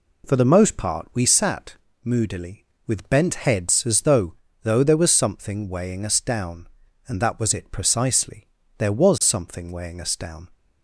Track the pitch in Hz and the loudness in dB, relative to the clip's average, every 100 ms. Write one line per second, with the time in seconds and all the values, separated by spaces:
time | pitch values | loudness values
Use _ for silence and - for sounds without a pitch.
0 | _ _ - 131 123 180 220 - 90 80 | _ _ -2 2 6 6 6 2 -6 -6
1 | - 120 123 - 202 104 - - _ _ | -6 -2 2 2 2 -4 -12 -20 _ _
2 | 117 120 107 95 87 101 _ _ - 104 | -2 -2 -2 -4 -12 -16 _ _ -6 -6
3 | - 135 175 - - 101 87 - 120 110 | 0 2 2 -2 -2 0 0 0 2 0
4 | 151 135 85 - _ _ 113 113 127 156 | 4 2 2 -10 _ _ 0 2 4 4
5 | 170 - 117 - - 104 101 90 92 92 | 4 4 0 -4 -8 -8 -6 -8 -8 -8
6 | 104 - - 113 87 85 - - _ _ | -2 -2 -2 -4 -6 -10 -20 -20 _ _
7 | - 95 113 - 110 92 - - 92 117 | -10 -4 -4 -2 -2 -2 -6 -4 -2 0
8 | 127 - - - _ _ _ _ 104 107 | 0 0 -2 -12 _ _ _ _ -2 4
9 | 190 165 - 101 80 - 87 87 87 87 | 4 4 0 -2 -6 -12 -12 -10 -10 -10
10 | - - 87 80 87 _ _ _ | -8 -8 -8 -14 -18 _ _ _